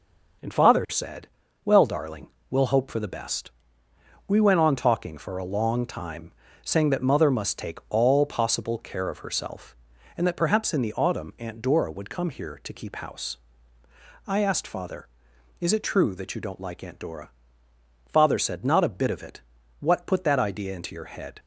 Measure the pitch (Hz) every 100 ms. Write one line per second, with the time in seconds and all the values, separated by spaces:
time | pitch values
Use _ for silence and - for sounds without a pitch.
0 | _ _ _ _ - - 180 233 90 -
1 | - 76 - _ _ _ - 208 123 82
2 | 78 78 - _ _ 131 131 135 131 113
3 | 104 82 - - - _ _ _ _ _
4 | _ - - 208 208 185 160 135 127 113
5 | 82 78 - 92 92 101 113 120 120 -
6 | 87 82 85 _ - - - 160 151 139
7 | 127 147 151 120 101 - 87 - _ 110
8 | 123 143 143 - 113 - 110 113 - 92
9 | 92 78 - - - - - - _ _
10 | - - 180 175 156 214 - 147 113 -
11 | 151 131 80 - 117 110 123 156 87 80
12 | 101 - 175 127 82 73 - - - -
13 | - - - - _ _ _ _ _ -
14 | - - - 202 202 190 - 98 90 85
15 | - _ _ _ _ _ 175 214 - 202
16 | 135 92 95 110 101 - 95 90 90 -
17 | 85 80 - _ _ _ _ _ _ _
18 | _ 160 151 117 - 90 120 165 151 92
19 | 131 90 - - _ _ _ _ 143 175
20 | - 185 160 139 107 95 95 92 - 82
21 | 78 - 71 -